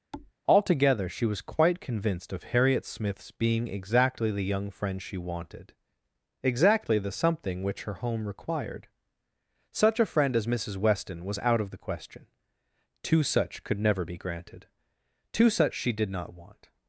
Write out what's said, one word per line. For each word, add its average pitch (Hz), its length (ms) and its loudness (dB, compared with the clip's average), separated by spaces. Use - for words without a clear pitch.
Altogether 139 600 4
she - 160 -2
was 107 180 0
quite 175 380 0
convinced 101 520 -2
of 92 120 -8
Harriet 127 400 2
Smith's - 460 -6
being 113 360 0
exactly 110 640 0
the 101 140 -2
young 98 260 -2
friend 95 320 -4
she - 160 -8
wanted, 87 560 -8
exactly 131 580 2
the 98 120 -2
something 98 540 -2
which 98 180 -4
her 101 120 -6
home 113 320 -4
required. - 640 -6
Such 220 260 4
a 226 80 4
friend 135 300 2
as 107 100 2
Missus 110 300 -2
Weston 95 480 0
was 104 160 -4
out 117 200 2
of 98 100 -4
the 92 80 -12
question. - 500 -10
Two 160 200 4
such - 420 0
could 104 140 -2
never 101 260 2
be 87 160 -6
granted. - 480 -8
Two 233 160 6
such 156 260 2
she - 180 -2
did 104 180 -2
not 85 220 -6
want. - 360 -20